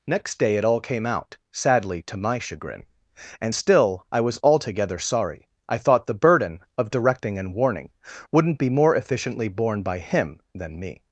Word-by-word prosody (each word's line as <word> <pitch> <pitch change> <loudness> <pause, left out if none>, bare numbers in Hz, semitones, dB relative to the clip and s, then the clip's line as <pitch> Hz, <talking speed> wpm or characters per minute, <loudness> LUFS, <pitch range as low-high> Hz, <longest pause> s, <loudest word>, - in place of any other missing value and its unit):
Next - - -3
day 105 - +2
it 105 - -1
all 115 +1 +3
came 115 -2 -4
out, 120 -2 -5
sadly 90 -3 +1
to 100 - -11
my 115 +5 -2
chagrin; - - -10 0.5
and 110 0 -3
still 105 - +3
I 120 - +1
was 120 0 -1
altogether 110 - +2
sorry: - - -3 0.2
I - - -1
thought - - +3
the 120 - -3
burden 105 - +4 0.2
of 120 -4 -2
directing 125 -5 0
and 95 -1 -7
warning 130 +3 -1 0.4
wouldn't 160 0 +3
be 135 -2 +1
more 150 +5 +4
efficiently 120 -2 -3
borne 105 +1 -2
by 90 -1 -4
him 85 -3 -2
than 80 0 -11
me. 95 -1 -12
115 Hz, 180 wpm, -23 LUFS, 95-130 Hz, 0.5 s, burden